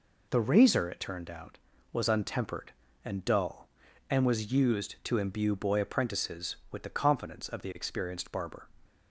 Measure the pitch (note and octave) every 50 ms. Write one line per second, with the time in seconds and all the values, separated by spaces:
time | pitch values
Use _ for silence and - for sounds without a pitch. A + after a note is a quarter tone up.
0 | _ _ _ _ _ _ - B2 G#2+ A#2 C#3+ G3+ C4 A3+ - G2+ F2 F2 G2 -
1 | - - F#2+ F2+ F2 F2 E2+ E2 E2 - - _ _ _ _ _ _ _ - B2
2 | A2 A#2 A2 G#2+ G#2 - - B2+ A2+ - - E2 - - - _ _ _ _ _
3 | _ A#2+ G2+ G2 - - A2+ G2+ F#2 F2 - - - _ _ _ - - _ -
4 | _ _ C#3 C3+ C3 B2+ A#2+ A2 G#2+ G#2 B2 C#3 C3+ B2 A2+ G2+ G2 - - -
5 | _ - A#2+ G#2+ G2+ G2 F#2+ G#2+ G#2 G#2 G#2 G2 - G2 G2+ G#2 G2+ - - -
6 | B2+ A2+ G#2 - - - E2+ E2+ F2 - - - - - - G2+ - - - -
7 | - D3 D3 - - E2 E2 F2+ - - - G2+ - F#2+ F2+ - - - - G#2
8 | F#2 F2+ F2+ F2 - - - F#2+ E2+ E2 - - - - - - - _ _ _
9 | _ _